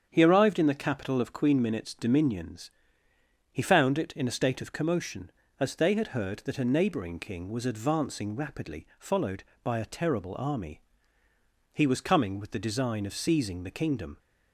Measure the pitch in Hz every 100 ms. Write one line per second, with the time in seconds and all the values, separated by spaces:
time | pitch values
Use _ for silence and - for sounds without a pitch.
0 | _ - 165 190 214 - 151 139 - 139
1 | - 131 113 - 147 139 117 110 - -
2 | 117 139 151 95 82 87 - _ _ _
3 | _ _ _ _ _ - - 180 131 139
4 | - 151 123 - 135 127 - - 156 175
5 | - 92 90 _ _ _ 131 - 165 208
6 | 220 127 95 104 - 135 123 143 196 143
7 | 87 85 - 90 92 117 123 107 120 160
8 | 131 - 104 107 147 - - 78 - _
9 | - 196 120 95 - _ 127 117 107 -
10 | 170 117 87 - 139 135 82 80 _ _
11 | _ _ _ _ _ _ _ - 147 127
12 | - 185 101 98 104 110 110 110 127 110
13 | 98 - - 160 107 90 90 - 160 127
14 | 80 78 _ _ _